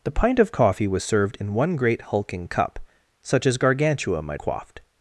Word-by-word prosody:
The 155 - -4
pint 230 - +1
of 225 -2 +5
coffee 110 -2 +2
was 95 -1 -2
served 100 -2 0
in 100 0 -6
one 150 - +1
great 120 -5 0
hulking 100 -4 -4
cup - - -2 0.4
such - - 0
as 130 -2 +2
Gargantua 135 - +1
might 75 -1 -8
quaffed. - - -8
115 Hz, 190 wpm, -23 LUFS, 100-150 Hz, 0.4 s, of